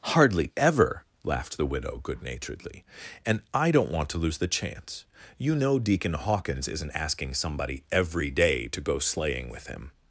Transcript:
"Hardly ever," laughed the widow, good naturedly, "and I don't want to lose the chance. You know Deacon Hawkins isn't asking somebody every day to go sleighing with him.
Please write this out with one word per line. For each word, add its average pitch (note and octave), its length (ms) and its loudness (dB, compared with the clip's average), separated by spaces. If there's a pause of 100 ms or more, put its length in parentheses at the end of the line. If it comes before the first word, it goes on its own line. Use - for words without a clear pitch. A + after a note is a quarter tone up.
"Hardly G2 540 4
ever," D3 480 4 (180)
laughed - 340 -4
the D#2 80 0
widow, C2 360 -4
good C2+ 200 -6
naturedly, - 640 -10 (420)
"and A2 160 2 (120)
I D#3 180 4
don't A#2 200 4
want D#2 180 0
to - 80 -4
lose E2 220 0
the F2+ 80 0
chance. - 580 -6 (320)
You C#3+ 180 0
know C#3 240 2
Deacon G2+ 340 2
Hawkins F2+ 540 -2
isn't E2 240 -6
asking D2 440 -4
somebody C#2+ 560 -4
every E2 380 0
day C2+ 400 4
to - 120 -6
go C#2+ 180 0
sleighing C2 500 -2
with - 180 -12
him. C2 240 -12 (180)